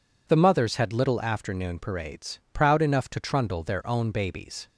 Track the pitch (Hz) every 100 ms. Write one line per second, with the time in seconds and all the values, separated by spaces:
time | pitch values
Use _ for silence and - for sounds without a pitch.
0 | _ _ _ 156 185 160 113 - 110 113
1 | 135 117 113 107 - 92 92 87 - 90
2 | 78 85 - - _ - 147 151 156 139
3 | - 127 - 143 110 87 80 95 - 120
4 | 113 107 95 90 92 - -